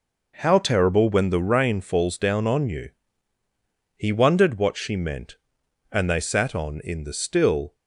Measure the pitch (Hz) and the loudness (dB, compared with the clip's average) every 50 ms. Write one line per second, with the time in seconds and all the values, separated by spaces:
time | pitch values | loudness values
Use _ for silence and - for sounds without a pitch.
0 | _ _ _ _ _ _ _ - - 156 185 196 185 - 127 95 92 92 92 104 | _ _ _ _ _ _ _ -6 0 2 2 2 2 2 2 4 4 4 4 4
1 | 113 113 101 98 95 92 90 87 87 98 117 127 135 123 107 98 - - - 87 | 2 4 2 2 2 2 0 0 0 2 2 2 2 0 -2 -2 -4 -2 0 0
2 | 87 90 - - - 98 101 107 110 110 120 147 147 117 80 67 60 - _ _ | 0 0 -2 -2 -2 0 0 0 0 0 0 0 -2 -4 -4 -8 -10 -12 _ _
3 | _ _ _ _ _ _ _ _ _ _ _ _ _ _ _ _ _ _ _ _ | _ _ _ _ _ _ _ _ _ _ _ _ _ _ _ _ _ _ _ _
4 | - 107 104 107 123 143 170 180 202 165 120 95 101 98 - - - - 107 92 | -4 -2 2 4 4 4 6 4 2 2 2 0 -2 -2 -2 -4 -8 -6 -4 -4
5 | 85 78 71 65 60 - - _ _ _ _ _ _ _ _ _ _ _ - 107 | -4 -4 -6 -8 -10 -16 -20 _ _ _ _ _ _ _ _ _ _ _ -4 -2
6 | 92 87 85 82 - - - 104 110 - - 87 78 76 73 78 - - 85 80 | 0 0 -2 -2 -2 -2 -2 -2 -2 -2 -4 -6 -6 -6 -8 -10 -8 -8 -8 -8
7 | 73 73 71 - - - - 170 165 113 80 71 71 71 _ _ _ | -8 -10 -8 -8 -10 -4 0 2 2 2 2 0 -4 -10 _ _ _